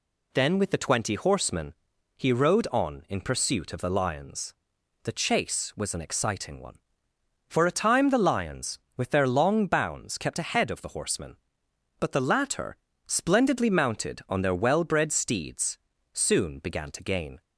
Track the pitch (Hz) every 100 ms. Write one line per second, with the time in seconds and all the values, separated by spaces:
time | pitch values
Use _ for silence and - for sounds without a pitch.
0 | _ _ _ 139 135 190 196 - - 123
1 | 110 104 185 196 - 87 73 - _ _
2 | _ _ 135 123 143 208 - 120 82 69
3 | - 95 - 127 - 113 76 82 90 95
4 | 92 73 67 67 - _ _ _ _ _
5 | - - - 226 82 - - - 104 87
6 | 78 - 110 101 - 69 64 - _ _
7 | _ _ _ _ _ 160 175 - 214 254
8 | 277 254 180 113 82 67 - - _ -
9 | 123 147 131 127 175 220 190 160 98 69
10 | - - 147 - 160 240 147 87 87 76
11 | 71 - 69 - _ _ _ _ _ _
12 | 160 143 131 240 277 - 53 - _ _
13 | - - - 208 269 262 233 180 135 107
14 | - 62 - 95 95 90 120 156 170 156
15 | 156 - - 107 69 - - - _ _
16 | _ - - 202 85 67 90 85 73 -
17 | - 92 76 65 _